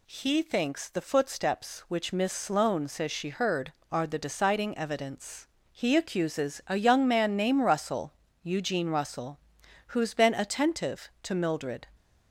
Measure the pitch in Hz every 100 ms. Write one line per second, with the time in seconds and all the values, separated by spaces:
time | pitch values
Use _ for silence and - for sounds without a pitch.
0 | _ - 269 302 320 214 147 143 - 180
1 | - 269 262 - 156 - - - - 170
2 | - 180 185 - - 202 220 175 143 -
3 | 156 - 147 139 233 156 143 _ _ 160
4 | 160 156 147 - 196 208 208 - 151 147
5 | 139 - - - - _ _ - 240 302
6 | 320 196 160 - 143 - - 196 226 262
7 | 262 226 214 202 220 269 226 151 - 123
8 | - _ _ _ 170 190 185 185 170 156
9 | 143 - 127 143 _ _ - - _ 240
10 | 233 - 226 214 208 - 302 330 147 -
11 | - _ - 185 170 156 135 120 - -
12 | _ _ _